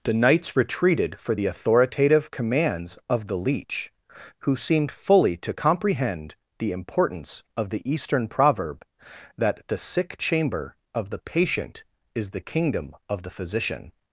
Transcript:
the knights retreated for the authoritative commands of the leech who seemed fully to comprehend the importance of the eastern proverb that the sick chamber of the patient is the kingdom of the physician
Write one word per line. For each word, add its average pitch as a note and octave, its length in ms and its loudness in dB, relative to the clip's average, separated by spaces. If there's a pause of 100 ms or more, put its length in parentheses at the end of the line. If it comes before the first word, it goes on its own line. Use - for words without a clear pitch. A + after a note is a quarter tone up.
the A2+ 120 2
knights C3 400 4
retreated D#3+ 640 2
for - 160 -2
the G2+ 140 0
authoritative B2+ 840 4
commands A2+ 680 -2 (120)
of A2+ 180 0
the G2 100 -2
leech - 560 -4 (500)
who C3+ 120 2
seemed D3+ 380 0
fully C3 460 4
to - 140 -4
comprehend C3+ 840 -2 (220)
the A2 120 -2
importance F2+ 720 -4 (140)
of G2+ 140 -4
the G#2 140 -4
eastern C3 440 0
proverb G2+ 560 2 (520)
that G#2+ 300 0
the G2+ 100 -2
sick - 400 -2
chamber G2 600 -2 (180)
of G2 160 -4
the G2+ 80 -6
patient - 640 -4 (320)
is G2+ 160 -4
the G2 80 -6
kingdom G2 560 -2 (140)
of G2 140 -4
the - 80 -10
physician F2 600 -4 (220)